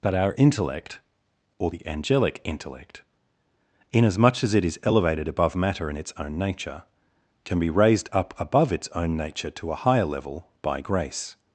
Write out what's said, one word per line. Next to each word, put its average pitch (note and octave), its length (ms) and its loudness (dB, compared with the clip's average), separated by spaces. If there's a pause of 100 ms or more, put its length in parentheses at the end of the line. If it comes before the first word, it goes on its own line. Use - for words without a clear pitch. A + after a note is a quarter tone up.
But F#2+ 140 0
our F#2+ 220 2
intellect, F#2+ 600 2 (600)
or F2 100 -2
the E2 180 -6
angelic D#2+ 600 0
intellect, - 580 -10 (880)
inasmuch A#2 540 4
as G#2 100 -2
it F#2+ 100 4
is E2+ 200 -2
elevated E2 420 2
above E2 300 0
matter F2+ 340 -2
in D2 60 -8
its D#2 200 -12
own D2+ 220 -8
nature, F2+ 460 -6 (600)
can F2+ 140 -2
be E2 120 0
raised G#2+ 420 4
up F#2+ 260 -2
above C#3 340 2
its - 220 -4
own E2 220 0
nature D#2 340 -6
to E2 220 -8
a D2+ 80 -8
higher B2+ 240 2
level C#2+ 420 -8 (160)
by C#2 180 -4
grace. - 580 -4 (180)